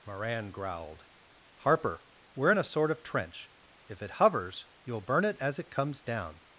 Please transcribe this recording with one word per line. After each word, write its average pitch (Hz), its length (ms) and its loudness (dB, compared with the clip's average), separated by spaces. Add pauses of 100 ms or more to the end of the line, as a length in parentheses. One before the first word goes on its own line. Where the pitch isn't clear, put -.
Moran 107 440 -4
growled; 87 560 -8 (520)
"Harper, 135 500 2 (260)
we're 139 180 4
in 214 60 6
a 185 80 2
sort 156 260 2
of 151 140 -2
trench. - 480 -6 (340)
If 104 160 -12
it 98 100 -8
hovers, 127 560 2 (160)
you'll 117 180 -6
burn 151 240 2
it 208 140 0
as 139 200 -2
it 165 100 -10
comes 139 300 -2
down. 87 420 -6 (160)